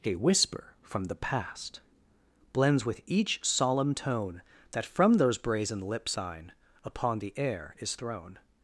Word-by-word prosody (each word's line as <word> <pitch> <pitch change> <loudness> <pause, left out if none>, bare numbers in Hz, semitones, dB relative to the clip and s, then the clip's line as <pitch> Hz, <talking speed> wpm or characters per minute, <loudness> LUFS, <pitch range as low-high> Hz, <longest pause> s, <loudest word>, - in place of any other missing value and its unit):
A - - -1
whisper 190 +2 +3
from 95 - -6
the - - -6
past - - -5 0.7
Blends 135 0 +4
with 115 -1 -4
each 200 +4 +1
solemn 135 +2 +3
tone 105 -10 -4 0.3
That - - -3
from 205 +6 +6
those 125 - +4
brazen 105 -1 -2
lips 110 +4 -3
thine 85 -2 -8 0.3
Upon 120 -3 -2
the 100 -2 -8
air 125 - -4
is - - -3
thrown. 95 -6 -9
115 Hz, 145 wpm, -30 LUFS, 95-135 Hz, 0.7 s, from